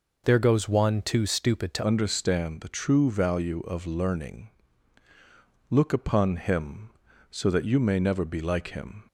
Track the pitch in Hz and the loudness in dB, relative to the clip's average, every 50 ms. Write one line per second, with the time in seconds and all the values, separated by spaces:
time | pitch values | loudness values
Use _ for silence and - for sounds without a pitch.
0 | _ _ _ _ _ - 123 120 113 123 113 107 98 101 104 104 107 107 110 107 | _ _ _ _ _ 2 4 6 6 4 4 4 0 2 2 4 4 4 2 0
1 | - - - 117 107 98 - - - 127 113 - - 92 - - 110 110 110 110 | -2 0 0 0 0 0 -2 -2 0 0 0 0 -4 -6 -6 -2 0 0 2 2
2 | 107 98 - - - - 92 87 85 80 80 78 - 82 - - - - 139 143 | 0 -2 -4 -2 0 0 0 0 -2 -4 -8 -10 -12 -12 -12 -6 0 2 4 4
3 | 147 131 104 104 92 90 87 87 87 85 85 85 - - 92 85 90 87 82 85 | 4 2 2 0 0 2 2 0 -2 -2 -4 -6 -6 -6 -8 -6 -6 -4 -2 -2
4 | 90 92 92 82 73 60 - - 110 110 _ _ _ _ _ _ _ _ _ _ | 0 0 -2 -2 -6 -10 -12 -16 -18 -20 _ _ _ _ _ _ _ _ _ _
5 | _ _ - - - - - - _ _ _ _ _ _ 120 139 151 - - 127 | _ _ -20 -20 -20 -20 -20 -20 _ _ _ _ _ _ 2 2 2 2 0 -4
6 | - - - 107 98 95 90 85 - - 92 82 76 73 71 101 107 113 _ _ | -2 0 2 2 2 2 0 -2 -2 0 0 0 -2 -6 -12 -16 -16 -18 _ _
7 | _ _ _ _ _ _ - - - 101 87 90 - 107 120 139 127 104 98 95 | _ _ _ _ _ _ -12 -2 0 2 2 2 0 2 0 2 2 2 2 2
8 | 92 98 95 95 85 78 85 82 78 82 87 87 - - - 76 69 - - 104 | 2 0 0 0 -4 -4 -4 -6 -4 -2 -2 -4 -4 -8 -12 -12 -12 -12 -16 -18
9 | - _ | -20 _